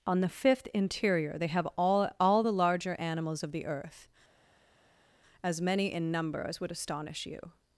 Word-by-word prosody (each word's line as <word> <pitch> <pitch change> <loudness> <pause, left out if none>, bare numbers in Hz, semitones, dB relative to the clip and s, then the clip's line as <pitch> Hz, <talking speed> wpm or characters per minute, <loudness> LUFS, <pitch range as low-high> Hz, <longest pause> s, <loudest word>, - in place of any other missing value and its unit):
On 185 0 +3
the 185 - +2
fifth 260 +8 +3
interior 190 -6 +1
they 170 - -1
have 175 +2 0
all 195 +3 +4
all 200 +4 +6
the 225 -1 +2
larger 180 -1 +2
animals 160 -1 -3
of 165 - -6
the 160 -1 -6
earth, 150 +1 -8 1.4
as 175 -2 -1
many 190 +2 +1
in 165 -1 -2
number 165 -1 -2
as 165 - -7
would 175 -1 -5
astonish 155 -2 -6
you. 170 - -13
175 Hz, 170 wpm, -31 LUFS, 160-185 Hz, 1.4 s, all